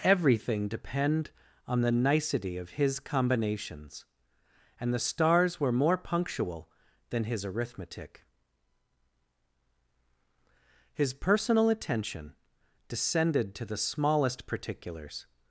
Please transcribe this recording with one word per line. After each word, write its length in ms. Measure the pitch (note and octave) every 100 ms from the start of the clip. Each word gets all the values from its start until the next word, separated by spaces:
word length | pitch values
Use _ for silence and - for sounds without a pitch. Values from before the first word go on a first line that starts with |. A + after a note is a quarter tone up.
Everything 640 | F3+ F#3+ D#3+ A2+ - G#2+ G#2
depend 640 | A2+ - C#3 C#3+ D#3 D3+ _ _ _ -
on 140 | B2
the 100 | A#2+
nicety 640 | A#2+ C3 D#3 - B2 F#2+ F2+
of 140 | F2+
his 280 | - C#3 C3+
combinations, 1040 | - C#3+ B2+ B2 G#2+ G#2 - D2+ D2+ - - _ _ _ _ _ _ _
and 140 | A#2+
the 60 | A#2+
stars 600 | - - D#3+ E3+ F3+ -
were 120 | C3+
more 260 | A#2+ D3 F3+
punctual 720 | - F3 F3 - F#2 E2 - _ _ _ _
than 140 | A#2+
his 200 | A2 A2
arithmetic. 800 | G2 G2+ A#2+ - F2 - D#2 - _ _ _ _ _ _ _ _ _ _ _ _ _ _ _ _ _ _ _ _ _ _ _ _ _ _ _
His 200 | - C#3
personal 560 | B2+ - G#3 - A3 A3
attention 680 | A3 - A#2 G#2 - D2+ - _ _ _ _ _
descended 680 | - - E3 E3 C#3+ G2+
to 100 | -
the 120 | G2+ G#2
smallest 680 | - - D3 D#3 C3 B2+
particulars. 840 | - A2+ - G2 F2+ E2 D2+ - - _ _